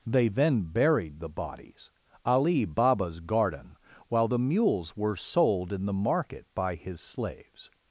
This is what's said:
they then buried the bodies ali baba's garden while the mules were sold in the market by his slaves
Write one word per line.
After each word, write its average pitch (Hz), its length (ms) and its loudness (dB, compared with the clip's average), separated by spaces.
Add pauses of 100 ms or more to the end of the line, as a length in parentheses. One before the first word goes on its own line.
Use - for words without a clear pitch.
they 120 220 4
then 117 360 2
buried 87 560 0
the 80 100 -8
bodies - 600 -10 (320)
ali 135 420 2
baba's 95 540 2
garden 85 580 -2 (300)
while 117 200 2
the 120 100 0
mules 127 580 0
were 104 200 -2
sold 101 580 0
in 95 140 -2
the 101 60 -2
market 101 600 -2
by 92 220 -2
his 87 260 -10
slaves - 720 -8 (200)